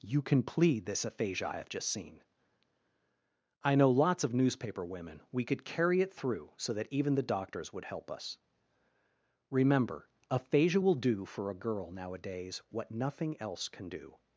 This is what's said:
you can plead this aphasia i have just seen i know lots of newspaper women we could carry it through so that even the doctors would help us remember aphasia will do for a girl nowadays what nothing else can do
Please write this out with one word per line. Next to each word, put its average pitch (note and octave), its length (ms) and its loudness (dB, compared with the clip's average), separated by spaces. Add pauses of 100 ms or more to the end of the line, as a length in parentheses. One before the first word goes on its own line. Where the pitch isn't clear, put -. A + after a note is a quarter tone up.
you C3+ 200 0
can C3+ 180 4
plead B2+ 460 2
this G#2 180 -4
aphasia G2+ 420 -4
i D#2 100 -4
have - 120 -10
just - 180 -6
seen E2 360 -8 (1400)
i C#3+ 120 4
know C#3 160 8
lots D3+ 320 4
of A#2+ 100 -2
newspaper A#2+ 500 0
women E2+ 380 -10 (100)
we B2 140 -2
could B2 180 -2
carry F3+ 380 2
it F#3+ 100 0
through G#2 460 -4
so - 160 -4
that G#2+ 160 -2
even C#3+ 240 2
the C3+ 80 4
doctors F#2+ 500 -4
would F#2+ 140 -10
help - 240 -8
us - 300 -10 (1120)
remember C3 580 4 (220)
aphasia D#3+ 500 2
will F#3+ 140 4
do G#2+ 320 0
for G2+ 240 -6
a F#2+ 60 -6
girl F#2+ 360 -4
nowadays F#2 800 -10
what A2 240 -8
nothing C#3+ 500 -4
else G2 260 -8
can F#2 220 -12
do C#2+ 280 -14 (200)